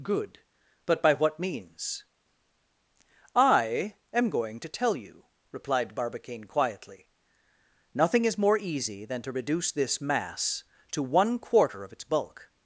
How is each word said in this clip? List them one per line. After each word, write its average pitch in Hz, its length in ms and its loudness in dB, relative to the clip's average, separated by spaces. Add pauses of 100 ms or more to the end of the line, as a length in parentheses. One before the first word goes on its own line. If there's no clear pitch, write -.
"Good; 139 360 -4 (480)
but 165 140 2
by 156 120 6
what 151 260 2
means?" 131 640 -8 (1300)
"I 175 600 4 (160)
am 240 180 0
going 113 320 -2
to 160 80 -10
tell 233 260 0
you," 98 300 -14 (260)
replied 127 420 -2
Barbicane 117 520 -6
quietly. 110 640 -4 (840)
"Nothing 175 320 2
is 226 120 0
more 208 200 4
easy 120 480 -6
than 123 160 -6
to 131 100 -8
reduce 139 400 -2
this 139 300 -2
mass 123 640 -4 (280)
to 151 120 -2
one 190 340 2
quarter 151 460 2
of 95 100 -14
its - 100 -18
bulk. - 480 -4 (140)